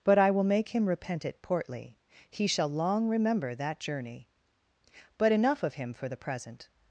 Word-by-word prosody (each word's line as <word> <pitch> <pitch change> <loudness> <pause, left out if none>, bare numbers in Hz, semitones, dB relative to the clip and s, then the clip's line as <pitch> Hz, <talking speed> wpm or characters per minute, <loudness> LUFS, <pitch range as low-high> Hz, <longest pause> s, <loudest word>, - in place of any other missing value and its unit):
But 200 0 +7
I 195 0 +8
will 195 0 +2
make 205 +2 +2
him 225 -5 +1
repent 175 -2 -3
it - - -7
portly. 125 - -5 0.3
He 210 -1 -1
shall 170 - +2
long 180 +9 0
remember 220 - +1
that 150 +4 -5
journey. 125 -5 -7 0.9
But 220 0 +5
enough 245 +4 +3
of 150 -5 -2
him 125 -4 -7
for 130 +2 -8
the 130 - -8
present. 120 -3 -9
175 Hz, 185 wpm, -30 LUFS, 130-210 Hz, 0.9 s, I